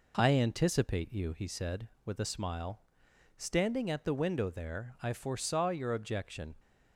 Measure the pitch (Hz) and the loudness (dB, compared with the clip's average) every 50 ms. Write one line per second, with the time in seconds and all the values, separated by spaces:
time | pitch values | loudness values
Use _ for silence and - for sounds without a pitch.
0 | _ _ - - 113 131 143 135 120 117 110 - 165 175 - - 113 - - 87 | _ _ 2 6 6 8 8 8 6 4 4 2 2 4 4 2 2 2 0 -2
1 | 82 - - 104 90 80 80 - 101 92 - - 92 85 87 98 113 - - _ | -2 -2 -2 -2 -2 -2 -2 -4 -6 -6 -4 -4 -4 -2 -2 -4 -6 -12 -14 _
2 | _ 113 98 - 107 - - - 98 90 85 82 85 90 104 - _ _ _ _ | _ -8 -4 -2 -4 -4 -2 -4 -4 -2 -2 -4 -4 -6 -8 -10 _ _ _ _
3 | _ _ _ _ _ _ _ - - - - 170 190 220 233 262 240 190 151 147 | _ _ _ _ _ _ _ -12 -8 0 0 2 2 2 0 -2 -2 -2 -2 -2
4 | _ 165 143 131 156 185 185 135 101 92 85 87 82 80 80 98 120 123 120 - | _ -2 0 2 0 0 2 0 -2 -2 -2 -4 -6 -4 -6 -6 -8 -10 -12 -6
5 | - 120 120 - - 135 131 - - - 160 156 175 180 185 151 131 120 117 113 | -4 -4 -4 -4 -4 -6 -4 -4 -4 -2 0 0 0 0 0 -2 -2 -2 -2 -2
6 | 107 - 110 101 92 - - - 82 78 76 - _ _ _ _ _ _ _ | -2 -2 -4 -4 -4 -6 -10 -10 -10 -10 -10 -14 _ _ _ _ _ _ _